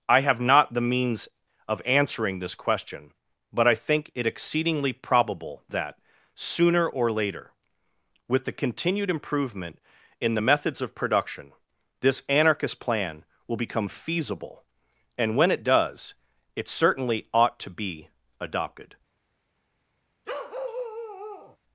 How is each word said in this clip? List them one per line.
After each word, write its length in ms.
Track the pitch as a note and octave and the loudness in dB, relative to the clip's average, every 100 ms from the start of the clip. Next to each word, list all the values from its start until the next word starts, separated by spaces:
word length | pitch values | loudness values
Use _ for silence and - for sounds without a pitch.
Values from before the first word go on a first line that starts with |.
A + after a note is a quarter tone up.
| - | 6
I 140 | B2+ | 4
have 200 | C#3 A#2+ | 6 2
not 320 | B2 C#3 - | 6 6 6
the 80 | A#2+ | 0
means 460 | A#2+ B2+ B2+ A2+ - _ _ _ - | 0 0 0 -2 -8 _ _ _ -6
of 140 | G2+ | -4
answering 540 | A2+ C3+ C#3+ - G#2+ F#2+ | 2 2 2 -2 -4 -2
this 160 | F2+ | -8
question, 560 | - - G#2+ - D2 D2+ _ _ _ _ | -4 -2 -2 -4 -16 -16 _ _ _ _
but 140 | G#2+ A#2 | 2 2
I 80 | |
think 360 | A2+ - D3+ D3+ | 2 0 -2 -2
it 120 | C3 A2+ | -4 -4
exceedingly 680 | - - D#3+ D#3+ D#3 C#3 | -4 -4 -2 0 0 -2
probable 720 | A#2+ - B2 A#2 F2+ D#2+ C#2+ _ | -6 2 2 2 -2 -8 -12 _
that, 260 | F#2+ D2 - _ _ _ | -6 -6 -10 _ _ _
sooner 520 | - - - E3+ F3 E3 | -10 -6 2 4 4 0
or 240 | C3 A#2 | 0 0
later, 400 | A2 G#2 D#2+ - _ _ _ _ _ _ _ - | 0 -2 -4 -16 _ _ _ _ _ _ _ 0
with 180 | B2+ | 0
the 60 | - | 0
continued 600 | - C3 A2 F3 G3+ G3 | -4 -4 -2 -2 0 -2
improvement 680 | E3 - D3 C3 G2+ E2+ - _ _ _ _ | -4 -2 -4 -2 -6 -10 -12 _ _ _ _
in 140 | A#2 | 0
the 80 | A2 | 2
methods 420 | A2+ D3 D#3+ C#3 | 4 2 2 -4
of 140 | B2 | -8
production, 560 | - A#2+ G#2+ - - C#2 _ _ _ _ _ | -4 2 2 0 -12 -14 _ _ _ _ _
this 220 | C3 B2+ - | 2 2 0
Anarchist 500 | C#3 D#3+ D3 C#3 - | 4 4 2 -2 -4
plan 460 | - A2 F2+ D#2 - _ - | -2 0 -2 -6 -18 _ -6
will 100 | A2+ | -4
become 320 | A#2 A#2 G2+ | -2 -2 -4
feasible; 760 | - - E3+ C3 F2 D2 - _ _ _ _ _ - | -6 -4 -4 -4 -6 -8 -14 _ _ _ _ _ -2
and 180 | A2 | 0
when 160 | A2+ F3+ | 4 4
it 120 | D#3+ | 2
does, 500 | A#2+ B2+ E2 - - - _ _ _ | 4 4 4 -4 -16 -18 _ _ _
it 120 | - A2+ | -10 -6
certainly 600 | - E3 - B2+ A2 - | 2 2 2 -2 -2 0
ought 260 | A2+ A#2 - | 4 4 2
to 120 | - | -14
be 380 | F2 G2+ D#2+ - _ _ _ | -8 -8 -8 -16 _ _ _
adopted. 560 | E2+ F#2 D#2+ - - - _ _ _ _ _ _ _ _ _ _ _ _ - C#5+ A#4 A#4+ C5 A#4+ A#4 A4 A4+ F#4+ G#4+ F#4 - _ _ | -6 -4 -6 -10 -20 -20 _ _ _ _ _ _ _ _ _ _ _ _ -12 -10 -10 -8 -8 -8 -8 -10 -12 -12 -14 -14 -18 _ _